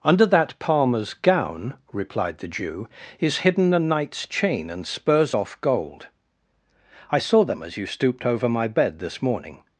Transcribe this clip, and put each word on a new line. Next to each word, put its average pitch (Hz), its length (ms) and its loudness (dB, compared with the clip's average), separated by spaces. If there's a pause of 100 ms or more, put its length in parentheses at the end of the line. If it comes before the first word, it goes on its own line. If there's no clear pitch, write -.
"Under 185 220 6
that 175 320 2
palmer's 127 560 0
gown," 107 640 0 (160)
replied 95 480 -4
the 92 80 -10
Jew, 87 400 -8 (320)
"is - 260 -2
hidden 185 260 4
a 180 60 4
knight's 160 480 -2
chain 95 460 -2
and 90 160 -8
spurs 151 480 0
off 101 280 -4
gold. 90 460 -2 (1040)
I 147 80 2
saw 220 280 4
them 95 160 -4
as 85 160 -10
you 101 80 -4
stooped 127 400 -2
over 120 240 0
my 117 180 0
bed 110 300 0
this 90 240 -8
morning." 107 400 -4 (180)